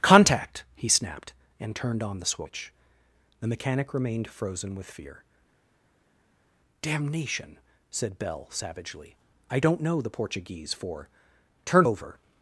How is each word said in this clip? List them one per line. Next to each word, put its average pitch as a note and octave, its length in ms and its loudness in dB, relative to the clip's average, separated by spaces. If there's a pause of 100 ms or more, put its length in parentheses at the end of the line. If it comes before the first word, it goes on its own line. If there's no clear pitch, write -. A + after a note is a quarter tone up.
"Contact!" - 600 8 (120)
he - 140 -4
snapped, - 440 0 (260)
and G#2+ 160 -6
turned A#2 260 -2
on G2+ 180 -4
the F2 60 -10
switch. - 480 -6 (680)
The A2 80 -4
mechanic C3 460 -2
remained A#2 340 -2
frozen G2 460 -6
with F#2+ 160 -12
fear. - 360 -16 (1600)
"Damnation!" D3+ 720 -4 (320)
said G2+ 300 -4
Bell D#2+ 320 -6
savagely. - 680 -12 (320)
"I C3 100 0
don't D#3+ 220 4
know D#3+ 220 0
the A2 80 -6
Portuguese F2+ 640 -6
for D#2+ 340 -10 (560)
'Turn F3 220 8
over'!" F#2+ 340 0 (240)